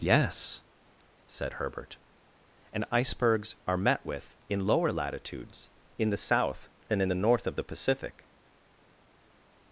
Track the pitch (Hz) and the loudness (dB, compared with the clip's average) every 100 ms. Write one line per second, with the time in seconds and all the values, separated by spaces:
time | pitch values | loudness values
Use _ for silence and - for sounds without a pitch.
0 | 82 123 120 - - - - _ - - | 4 4 4 2 2 0 -10 _ -20 -20
1 | - _ - - 69 - 69 - - - | -20 _ -12 -6 -6 -4 -6 -6 -12 -16
2 | - - _ _ _ - - 107 - 120 | -20 -20 _ _ _ -20 -8 -6 0 0
3 | 131 - 120 110 101 - - 92 107 139 | 0 0 2 2 -2 -8 -2 2 2 0
4 | 80 71 - - - 98 98 139 170 85 | -4 -8 -8 -20 -4 -2 2 2 2 -2
5 | 71 69 - 67 58 - - - _ - | -4 -6 -8 -8 -10 -12 -14 -18 _ -2
6 | 110 101 - 123 90 - - _ - 101 | 0 2 2 2 2 -4 -14 _ -2 0
7 | 95 92 104 120 - 80 - - - 131 | 2 2 4 2 0 -6 -6 -2 0 0
8 | - - - _ _ _ _ _ _ _ | -4 -12 -20 _ _ _ _ _ _ _
9 | _ _ _ _ _ _ _ | _ _ _ _ _ _ _